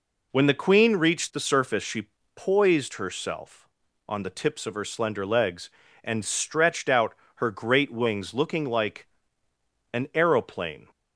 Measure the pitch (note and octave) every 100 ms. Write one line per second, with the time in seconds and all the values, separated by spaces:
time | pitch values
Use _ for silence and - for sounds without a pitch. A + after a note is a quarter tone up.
0 | _ _ _ B2+ C#3+ C#3 - G3 A#3 G3+
1 | D#3+ E3 - D3 - C#3 B2+ G#2 - A2+
2 | G#2 _ _ - - G3 G3+ D#3+ B2+ -
3 | F#2+ - - D#2 D2 - _ _ _ _
4 | - G#2 F#2 - D3+ - A2+ G#2 G2 -
5 | A2 G2+ G2 A#2 G2+ E2+ - _ _ _
6 | - A2+ G2 - - D#3 E3 - - B2+
7 | G#2+ _ _ - A#2+ G2+ A2+ C3+ C#3+ A2+
8 | A#2+ G2+ F2+ A2+ D#3+ E3+ C#3+ A#2 G#2+ -
9 | _ _ _ _ _ _ _ _ _ A#2+
10 | C3+ D#3 E3+ C3 - - E2+ C#2 A1+ _
11 | _